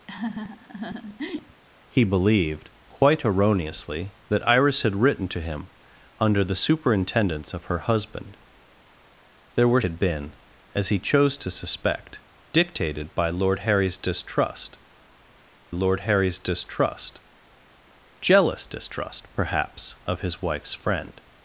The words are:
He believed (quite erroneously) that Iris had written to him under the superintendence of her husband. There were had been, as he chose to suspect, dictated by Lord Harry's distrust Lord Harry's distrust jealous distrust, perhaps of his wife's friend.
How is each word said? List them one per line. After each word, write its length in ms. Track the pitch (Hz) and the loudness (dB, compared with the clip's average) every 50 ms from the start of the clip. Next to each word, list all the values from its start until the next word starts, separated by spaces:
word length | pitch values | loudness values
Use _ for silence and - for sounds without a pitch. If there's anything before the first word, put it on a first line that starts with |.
| _ - - 190 214 220 - 220 214 - - - - - - 185 220 - - - - 208 202 - 294 349 359 - - - - - - - - - - - | _ -16 -10 -8 -8 -8 -6 -8 -10 -12 -14 -18 -20 -18 -14 -12 -10 -10 -10 -12 -14 -16 -12 -10 -10 -8 -8 -10 -12 -14 -20 -20 -20 -20 -20 -20 -20 -2
He 140 | - 131 117 | 2 2 2
believed 680 | 95 98 92 90 104 110 104 85 78 78 76 - - - - - - | 4 2 2 4 4 4 4 2 0 -4 -8 -12 -20 -20 -20 -20 -20
(quite 360 | - - 135 143 156 156 - | 0 4 4 4 4 4 0
erroneously) 880 | 113 95 95 101 107 107 92 80 78 76 - - - 76 78 90 101 - - - - | 0 2 4 4 4 2 2 0 -4 -8 -10 -8 -6 -6 -6 -6 -8 -12 -18 -4 -2
that 180 | 104 101 - | -2 0 2
Iris 340 | 117 120 127 139 143 135 - | 4 4 4 4 2 2 2
had 140 | - 110 98 | 0 0 2
written 340 | 98 113 143 120 - 95 90 | 4 2 2 2 0 -4 -4
to 120 | - 87 | -4 -6
him 280 | 78 82 78 76 92 - _ - - - - - - - - - | -6 -6 -6 -8 -10 -12 _ -20 -20 -20 -20 -20 -20 -20 -2 0
under 240 | 113 107 104 101 98 | 2 2 4 2 2
the 120 | 90 95 | 0 0
superintendence 960 | - - - 160 156 - 135 110 98 92 - - 117 107 90 80 76 78 - - | -2 2 2 0 2 4 2 2 2 2 0 0 0 2 2 -2 -4 -6 -8 -10
of 120 | 87 - | -10 -4
her 140 | - 90 82 | -4 -4 -2
husband. 580 | - - 113 110 101 - - - - 98 98 - - - - - - - - - - - - - - - - - - - - - _ - _ | 0 0 0 0 0 -4 -10 -12 -12 -12 -18 -20 -20 -20 -20 -20 -20 -20 -20 -20 -20 -20 -20 -20 -20 -20 -20 -20 -20 -20 -20 -20 _ -4 _
There 140 | 123 120 120 | 2 4 6
were 120 | 120 127 | 4 4
had 180 | 104 90 82 82 | 2 0 0 0
been, 360 | 101 90 80 73 73 76 - - - - - - _ - - | 0 0 0 -2 -6 -8 -12 -16 -20 -20 -20 -20 _ -6 -4
as 140 | 104 101 - | -2 0 0
he 100 | 107 92 | 0 0
chose 380 | - - - 143 143 143 139 - | 0 2 4 4 4 2 0 -4
to 120 | - 90 | -6 -6
suspect, 680 | - - - - - - - 101 - - - - - - - - - - - - | -6 -4 -4 -4 -4 0 0 -2 -2 -2 -8 -18 -20 -20 -20 -20 -20 -20 -18 0
dictated 640 | - 160 175 175 - - 92 78 73 76 76 78 - | 0 0 0 0 -2 -2 -2 -2 -2 -4 -8 -4 -2
by 160 | - 85 82 | 0 0 0
Lord 300 | 85 90 95 95 98 92 | 0 2 2 2 2 0
Harry's 380 | 95 113 104 98 95 92 - - | 2 2 2 4 2 0 -2 -4
distrust 800 | - - 87 - - - - - 131 - - - - - - - - - - - - - - - - - - - - - - - _ - | -4 -4 -4 -4 -6 -4 0 0 0 0 -2 -10 -14 -14 -16 -20 -20 -20 -20 -20 -20 -20 -20 -20 -20 -20 -20 -20 -20 -20 -20 -20 _ -8
Lord 300 | - 87 95 95 95 92 | -4 0 2 2 2 0
Harry's 380 | - 113 104 98 95 92 85 - | 2 2 2 4 2 2 -2 -4
distrust 800 | - - 87 - - - - - 143 - - - - - - - _ - - - _ _ - _ - - - - _ - - - - _ _ - | -4 -4 -4 -4 -4 -10 -2 -2 -2 -2 -2 -8 -14 -16 -16 -20 _ -20 -20 -20 _ _ -20 _ -20 -20 -20 -20 _ -20 -20 -20 -20 _ _ -6
jealous 440 | - - 185 202 180 110 - - - | 2 4 6 6 6 4 0 -4 -8
distrust, 680 | - - - - - - - - - - - - - - | -10 -8 -8 -8 -8 -6 -8 -8 -8 -10 -14 -16 -8 -4
perhaps 640 | - 90 - - 78 78 - - - - - - - - | -4 -2 0 0 -2 -2 -2 -8 -14 -14 -14 -14 -10 -6
of 140 | - 92 - | -6 -6 -4
his 200 | - 90 82 - | -4 -6 -6 -4
wife's 320 | 95 85 76 73 - - - | -4 -4 -4 -4 -4 -6 -6
friend. 480 | - - 110 98 80 73 - - - - - - - | -4 -2 -2 -2 -2 -4 -10 -16 -20 -20 -20 -20 -20